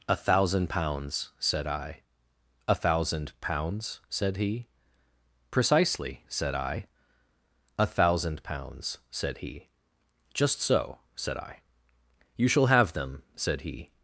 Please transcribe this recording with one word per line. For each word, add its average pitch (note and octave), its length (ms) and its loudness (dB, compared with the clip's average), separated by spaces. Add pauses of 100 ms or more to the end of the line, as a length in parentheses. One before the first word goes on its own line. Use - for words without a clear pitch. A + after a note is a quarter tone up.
"A G2 80 2
thousand F#2+ 520 2
pounds," D2 720 -4
said D2 280 -2
I. D2 340 -6 (680)
"A G2+ 80 6
thousand E2 680 0
pounds?" E2+ 680 -4
said G2 280 -2
he. G#2 300 -4 (840)
"Precisely," B2 760 2
said C#2 280 -2
I. C2+ 320 -4 (920)
"A G#2+ 80 4
thousand E2+ 560 2
pounds?" C#2 560 -8 (120)
said C#2+ 280 -6
he. C#2+ 300 -12 (640)
"Just - 280 0
so," - 380 2 (160)
said - 220 -6
I. - 240 -12 (760)
"You A#2+ 100 2
shall C3 200 6
have B2 260 6
them," C#2 300 -8 (120)
said D2 260 -2
he. D#2+ 300 -10 (120)